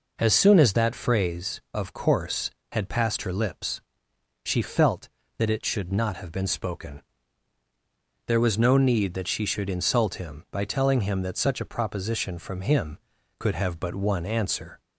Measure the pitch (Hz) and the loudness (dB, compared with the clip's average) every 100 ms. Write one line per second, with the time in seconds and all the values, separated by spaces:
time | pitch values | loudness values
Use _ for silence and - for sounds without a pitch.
0 | _ - 113 - 202 196 127 117 117 - | _ -2 2 4 8 8 8 4 0 -2
1 | - 117 90 85 92 - _ 107 98 - | 0 2 2 -2 -8 -10 _ -6 -6 -2
2 | - 110 85 - - _ _ 113 101 120 | 2 2 0 -6 -6 _ _ -6 -2 0
3 | 113 - 98 92 107 - - - _ _ | 0 -2 -4 -2 -2 -4 -10 -10 _ _
4 | _ _ _ _ - 123 - - 147 95 | _ _ _ _ -2 -2 0 2 2 2
5 | - _ _ - 113 110 - 107 90 98 | -12 _ _ -2 0 0 -2 -4 -2 0
6 | 113 95 85 95 95 - 92 85 73 71 | -2 -4 -6 -4 -2 -2 -4 -6 -10 -12
7 | _ _ _ _ _ _ _ _ _ _ | _ _ _ _ _ _ _ _ _ _
8 | _ _ - 117 117 104 120 135 131 117 | _ _ 0 2 4 4 4 6 4 4
9 | 98 90 87 - 107 - 98 90 - 123 | 2 -2 -4 -4 -2 -2 -2 -2 0 2
10 | 107 - 78 71 - 98 104 - 135 135 | 0 -2 -10 -10 -8 -6 -4 0 2 2
11 | 101 95 92 - 139 - 107 - 110 101 | 2 0 -2 -2 -2 -2 -6 -4 -4 -4
12 | 98 113 - 87 - 92 95 143 80 78 | -4 -4 -4 -6 -6 -6 2 0 0 -10
13 | _ _ _ _ 107 82 95 85 87 98 | _ _ _ _ -2 0 -2 -2 -6 -2
14 | 101 95 87 113 101 - 85 - _ | 0 0 0 -2 -2 -4 -8 -18 _